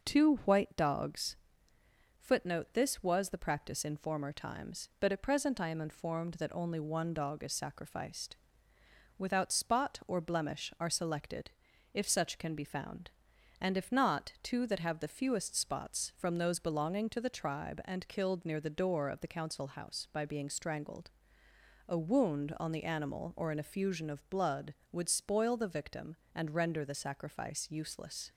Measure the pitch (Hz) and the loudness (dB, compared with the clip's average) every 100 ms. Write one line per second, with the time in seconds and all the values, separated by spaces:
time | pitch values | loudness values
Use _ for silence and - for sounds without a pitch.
0 | - 285 311 254 - 196 - - 151 139 | 6 8 8 8 6 6 6 2 2 2
1 | 147 - - - - _ _ _ _ _ | -2 -4 -6 -8 -20 _ _ _ _ _
2 | _ _ - 247 180 170 - - 277 - | _ _ 2 2 4 -2 0 2 2 2
3 | 185 175 196 190 - 147 - - 151 151 | 2 2 2 -4 -2 -2 -2 -4 -4 -4
4 | 156 151 143 147 135 - - 175 - _ | -2 -2 -4 -6 -8 -8 -10 -10 -12 _
5 | 294 247 - 277 277 240 165 160 156 - | 2 2 2 4 4 0 0 -2 -4 -4
6 | 165 165 170 165 156 170 170 165 151 160 | -2 -2 -2 -2 -2 0 -2 -2 0 0
7 | 165 160 143 151 139 - 143 - 151 - | 0 0 -2 -2 -4 -4 -4 -6 -8 -6
8 | - - - - _ _ _ _ - - | -6 -6 -10 -12 _ _ _ _ -20 -20
9 | - - 190 190 - - - 233 277 - | -20 -6 2 2 4 0 4 4 4 -4
10 | - 180 160 170 147 143 - - 165 - | -2 -2 2 0 0 -4 -8 -4 -2 0
11 | 165 151 - - - _ _ _ _ - | 0 -2 -4 -10 -10 _ _ _ _ -4
12 | 202 - 175 - 170 151 147 147 - - | 2 2 2 -2 -4 -4 -4 -6 -6 -10
13 | 175 _ _ _ - - 190 190 - 254 | -14 _ _ _ -20 -2 0 0 2 4
14 | 240 143 - - - 240 247 185 170 160 | 4 2 -4 -12 -2 0 2 0 0 -2
15 | 151 - 262 226 - - - 139 - - | -4 -2 0 0 0 -2 -2 -4 -4 -4
16 | - - 180 170 175 175 170 151 156 196 | -6 -2 0 2 2 2 0 2 2 2
17 | 220 247 247 - 156 143 160 160 - 185 | 0 0 -2 -2 -2 -2 -4 -6 -6 -6
18 | - - 190 185 170 156 156 151 185 165 | -4 0 0 0 0 -2 -2 0 2 2
19 | 139 143 - 170 160 - 139 143 - - | 0 -2 -6 -4 -4 -4 -6 -8 -8 -8
20 | - 151 147 147 143 - 170 151 147 - | -6 -6 -4 -4 -4 -4 -2 -4 -4 -10
21 | - _ _ - - - - - - 170 | -14 _ _ -20 -20 -20 -20 -20 -2 -2
22 | 160 269 214 143 147 - 165 160 - 160 | 4 6 6 2 -2 -2 -2 0 0 -2
23 | 143 - 151 - 165 151 147 196 196 170 | -2 -4 -6 -4 -2 -2 -4 0 0 0
24 | 156 143 _ 190 175 139 143 - _ 175 | -4 -6 _ 0 2 0 -6 -14 _ -4
25 | 170 - - 208 226 240 214 156 - - | 0 0 2 2 2 2 -2 -4 -6 -10
26 | - 165 _ - 160 160 165 160 139 143 | -10 -14 _ -4 -2 2 2 0 -2 -4
27 | - 139 151 - 113 147 - 156 156 - | -6 -6 -8 -6 -6 -6 -4 -6 -6 -8
28 | - - - | -8 -8 -10